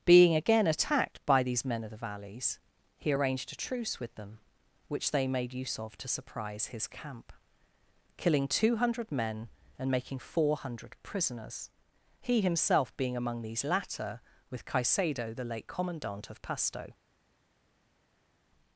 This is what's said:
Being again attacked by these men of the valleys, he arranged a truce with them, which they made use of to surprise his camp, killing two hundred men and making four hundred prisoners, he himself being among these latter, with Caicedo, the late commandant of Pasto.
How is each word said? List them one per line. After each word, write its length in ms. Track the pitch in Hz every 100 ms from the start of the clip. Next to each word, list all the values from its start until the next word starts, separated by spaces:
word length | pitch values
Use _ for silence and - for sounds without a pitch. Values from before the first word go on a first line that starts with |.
Being 300 | - 175 175
again 300 | 160 - 220
attacked 540 | 190 156 - 294 - - -
by 160 | 135
these 200 | 127 123
men 200 | 131 113
of 80 | 110
the 60 | 110
valleys, 600 | 113 104 101 110 - - _ _ _ _
he 140 | 151
arranged 400 | 139 135 131 -
a 40 | -
truce 440 | - 247 220 -
with 160 | 123 -
them, 220 | 101 107 _ _ _ _ _
which 240 | 147 -
they 160 | 143 131
made 240 | 131 127
use 260 | 127 127 -
of 200 | 110 -
to 100 | -
surprise 600 | - - 123 107 104 -
his 200 | 113 -
camp, 460 | - 151 120 - - _ _ _ _ _ _ _ -
killing 300 | 170 147 139
two 300 | - 220 220
hundred 340 | 240 233 220
men 380 | 135 110 110 113 - - -
and 140 | 131
making 280 | 131 - 131
four 360 | - - 151 151
hundred 400 | 127 117 120 -
prisoners, 680 | - 196 - 120 113 - - _ _ _ _ _
he 180 | - 240
himself 560 | 185 170 - 170 131 -
being 200 | 127 123
among 260 | 123 120
these 220 | 110 113
latter, 560 | 139 185 - - 107 110 _ _ _
with 160 | 127 -
Caicedo, 680 | 135 123 - 175 135 113 117
the 80 |
late 240 | 120 113 -
commandant 600 | - 180 165 113 101 -
of 120 | -
Pasto. 460 | - 151 - - - - _ _ _ _ _ _ _ _ _ _ _ _ _ _ _ _ _